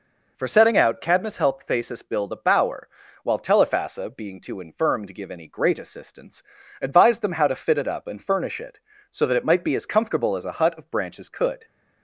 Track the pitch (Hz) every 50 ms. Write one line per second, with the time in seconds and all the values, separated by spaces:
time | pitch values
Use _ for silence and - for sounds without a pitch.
0 | _ _ _ _ _ _ _ _ 131 123 - 214 220 220 226 185 127 117 117 -
1 | - 165 175 185 190 220 - - 165 139 131 - - - 135 120 117 - 123 -
2 | - _ 113 104 101 92 92 - _ 180 202 170 120 90 - - - _ _ _
3 | - - - _ _ 123 110 104 - - 196 214 160 - - 92 78 78 - 98
4 | 95 110 131 - 107 101 95 92 - - 113 95 87 80 - _ 165 156 135 113
5 | 104 92 92 101 95 85 92 85 82 78 _ 107 131 180 175 - 85 - - 82
6 | 67 - - - 67 - - - _ _ - - - - - - 135 143 135 175
7 | 196 240 233 - - 190 165 - 151 143 131 - - - 156 143 127 101 85 76
8 | _ 87 104 101 - - 190 190 147 110 - - 73 - _ - _ _ - -
9 | _ _ _ - 151 127 127 120 110 143 170 180 - 160 135 117 - - - 214
10 | 226 - - 143 117 110 98 92 92 92 87 - 160 175 - - 143 _ - 107
11 | 95 90 - - 95 - - - - - - - - _ _ _ _ _ _ _